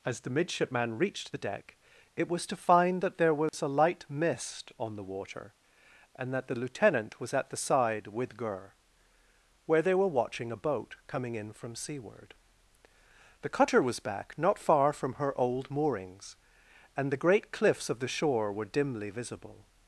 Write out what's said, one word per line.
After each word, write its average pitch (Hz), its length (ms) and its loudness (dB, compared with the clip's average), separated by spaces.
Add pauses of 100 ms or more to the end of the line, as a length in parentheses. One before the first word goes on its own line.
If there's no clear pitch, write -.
As 127 180 -4
the 135 100 -6
midshipman 123 640 -2
reached - 380 -4
the - 60 -10
deck, - 380 -8 (380)
it 165 140 -2
was 170 180 -4
to 196 100 -6
find 180 440 6
that 185 180 -2
there 160 160 6
was 156 260 0
a 156 80 0
light 151 400 4
mist 143 720 -2
on 110 160 -6
the 101 80 -10
water, 95 500 -10 (640)
and 127 180 -4
that 131 140 -2
the 135 80 -4
lieutenant 123 640 2
was 123 140 -6
at 135 180 -2
the 135 60 -8
side 113 520 2
with 107 280 -6
Gurr, 101 360 -6 (920)
where 160 160 4
they 185 120 4
were 196 120 4
watching 120 460 0
a 110 40 -6
boat 120 400 -4 (100)
coming 123 280 -4
in 107 180 -8
from 117 220 -12
seaward. 120 600 -12 (1040)
The - 80 -6
cutter 262 340 4
was 123 160 0
back 101 380 -8
not 175 220 2
far 147 340 4
from 135 220 -6
her 139 220 -4
old 127 320 0
moorings, 107 680 -4 (600)
and 139 140 -2
the 135 60 0
great 175 340 2
cliffs - 380 2
of 120 100 -2
the 123 100 -4
shore 113 440 0
were 104 120 -4
dimly 110 460 -2
visible. 104 540 -12 (220)